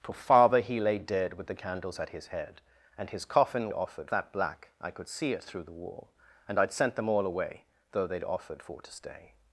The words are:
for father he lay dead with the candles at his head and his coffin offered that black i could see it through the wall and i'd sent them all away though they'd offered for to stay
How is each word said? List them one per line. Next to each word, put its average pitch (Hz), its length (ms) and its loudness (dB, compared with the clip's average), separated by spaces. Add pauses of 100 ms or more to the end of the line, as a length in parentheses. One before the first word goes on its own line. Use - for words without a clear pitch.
for - 120 -10
father 123 480 8
he 120 180 -2
lay 107 180 2
dead 95 380 0
with 90 120 -10
the 95 80 -6
candles 92 440 -6
at 80 100 -4
his - 180 -12
head - 340 -8 (360)
and 98 120 -8
his 98 160 -8
coffin 120 460 2
offered 82 400 -6
that 98 220 -2
black 85 400 -4 (100)
i 90 100 -8
could - 160 -12
see 135 260 -4
it - 100 -6
through - 200 -10
the 85 160 -14
wall 90 320 -12 (360)
and 101 120 2
i'd 98 120 4
sent 127 240 2
them 110 140 -2
all 101 160 2
away 87 400 -4 (260)
though 98 160 0
they'd 87 160 -4
offered - 400 -6
for - 180 -12
to - 100 -20
stay - 420 -16 (180)